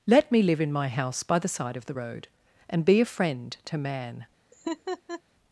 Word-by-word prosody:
Let 295 Hz, +7 st, +7 dB
me 230 Hz, -2 st, +7 dB
live 165 Hz, -6 st, +3 dB
in 155 Hz, -2 st, 0 dB
my 145 Hz, -1 st, 0 dB
house 130 Hz, 0 st, -2 dB
by 170 Hz, -, +2 dB
the 185 Hz, -, -1 dB
side 125 Hz, -8 st, -4 dB
of 125 Hz, -, -12 dB
the 150 Hz, -, -8 dB
road 120 Hz, -4 st, -9 dB, 0.4 s
And 165 Hz, -2 st, 0 dB
be 200 Hz, +5 st, +8 dB
a -, -, +2 dB
friend 155 Hz, -, -3 dB
to 165 Hz, -, -5 dB
man. 135 Hz, -5 st, -6 dB
150 Hz, 195 wpm, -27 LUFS, 125-185 Hz, 0.4 s, be